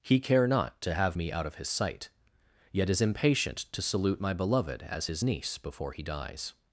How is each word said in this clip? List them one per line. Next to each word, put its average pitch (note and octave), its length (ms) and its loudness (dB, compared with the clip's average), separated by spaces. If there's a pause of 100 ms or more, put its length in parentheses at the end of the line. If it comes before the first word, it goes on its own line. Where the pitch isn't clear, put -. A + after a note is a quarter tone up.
He C3 180 6
care C3 280 6
not B2 340 0
to F2 120 -2
have F2 240 2
me E2 180 -2
out D#2+ 140 -2
of - 80 -8
his - 140 -8
sight: - 400 -2 (640)
yet F#2+ 180 2
is F#2+ 120 4
impatient B2 560 2 (160)
to - 80 -4
salute F#2+ 400 0
my G2 120 -2
beloved F#2 500 -2
as - 240 -6
his E2 200 -4
niece A2 360 -2
before C#2+ 340 -8
he D#2+ 100 -12
dies. D2+ 520 -8 (200)